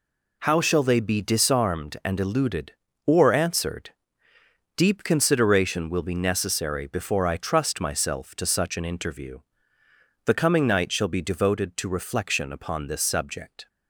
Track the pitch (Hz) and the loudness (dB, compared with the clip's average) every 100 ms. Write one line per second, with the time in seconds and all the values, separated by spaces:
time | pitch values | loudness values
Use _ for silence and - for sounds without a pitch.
0 | _ _ _ _ - 160 - 160 127 120 | _ _ _ _ 2 2 4 2 4 2
1 | 107 107 95 110 - 131 107 82 73 - | 2 -2 0 2 4 4 2 0 -6 -8
2 | - 95 95 120 131 85 71 _ _ _ | -4 -2 -2 0 -2 -2 -8 _ _ _
3 | - 165 135 117 165 - 80 - - _ | 2 6 6 6 0 -2 -4 -6 -16 _
4 | _ _ _ _ _ _ _ - 185 202 | _ _ _ _ _ _ _ 2 2 2
5 | - 156 - 135 107 101 92 90 80 87 | 0 0 2 4 6 4 4 -2 -2 -2
6 | 82 87 92 90 98 - 78 73 71 - | -2 -2 0 0 -2 -4 -4 -4 -6 -8
7 | - 101 90 85 - 160 147 - 80 73 | -2 0 0 -2 0 0 0 -4 -4 -2
8 | - 69 - - 87 - 85 - 85 87 | -4 -4 -8 -8 -4 -2 -2 -4 -6 -4
9 | 85 76 67 64 _ _ _ _ _ _ | -6 -8 -14 -14 _ _ _ _ _ _
10 | _ _ - - 165 170 135 98 90 - | _ _ -2 2 2 4 4 2 0 -2
11 | 101 90 82 90 98 101 95 - 98 90 | -2 -2 -4 0 0 0 -4 -6 -6 -6
12 | - 120 - - 69 71 - 78 71 73 | -4 -6 -2 -4 -4 -10 -8 -6 -6 -4
13 | - 85 71 - - - - _ | -2 -2 -4 -12 -14 -20 -20 _